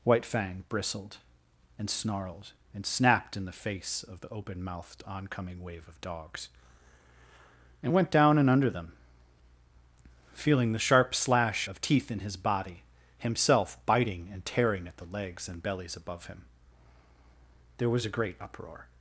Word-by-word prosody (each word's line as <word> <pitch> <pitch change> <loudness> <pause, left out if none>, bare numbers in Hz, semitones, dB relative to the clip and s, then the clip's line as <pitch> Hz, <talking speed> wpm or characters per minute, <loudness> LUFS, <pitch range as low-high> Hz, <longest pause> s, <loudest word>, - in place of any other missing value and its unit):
White 120 0 +4
Fang 95 -5 -4
bristled - - -5 0.6
and 105 - -6
snarled 100 -2 -5 0.2
and 100 -2 -10
snapped 125 -5 +4
in 95 - -6
the 90 - -10
face 95 -1 -5
of 90 -1 -17
the - - -14
open 100 -4 -10
mouthed 90 -2 -11
oncoming 95 -2 -10
wave 85 -2 -13
of 85 0 -24
dogs, 85 -7 -10 1.3
and - - 0
went 185 -2 +5
down 150 -1 +7
and 135 -3 +6
under 130 0 +5
them, 85 -5 -10 1.4
feeling 130 -7 +3
the 110 - -2
sharp 130 +1 +6
slash 120 -8 +3
of 95 -1 -10
teeth 140 -3 +2
in 110 - -4
his 100 -1 -7
body, 95 -3 -3 0.4
himself 115 - +3
biting 100 -8 +2
and 95 -2 -13
tearing 110 -8 0
at - - -18
the 90 +3 -12
legs 95 -3 -7
and 85 -2 -12
bellies 90 -3 -6
above 85 +1 -12
him. - - -16 1.4
There 120 - +1
was 120 0 +1
a 110 - -4
great 110 -4 -3
uproar. - - -15
100 Hz, 155 wpm, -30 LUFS, 90-120 Hz, 1.4 s, down